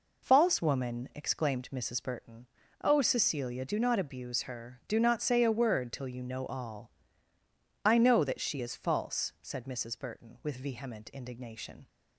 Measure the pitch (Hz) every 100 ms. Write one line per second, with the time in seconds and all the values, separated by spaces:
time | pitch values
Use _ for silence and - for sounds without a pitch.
0 | _ _ - 269 349 - 160 131 123 120
1 | 135 - - - 151 127 127 135 - -
2 | - 120 - 113 123 _ _ _ 196 240
3 | - 240 - 151 127 123 131 208 247 226
4 | 147 127 123 120 - 120 117 127 - 220
5 | 240 233 - 240 233 214 233 156 123 -
6 | 135 127 127 127 131 131 117 107 113 _
7 | _ _ _ _ _ _ _ _ 214 233
8 | 240 226 135 - - 139 120 - - 139
9 | - - - _ - 131 120 123 117 -
10 | 127 - 110 - 151 123 139 117 131 110
11 | 107 135 123 120 120 113 - - 139 _
12 | _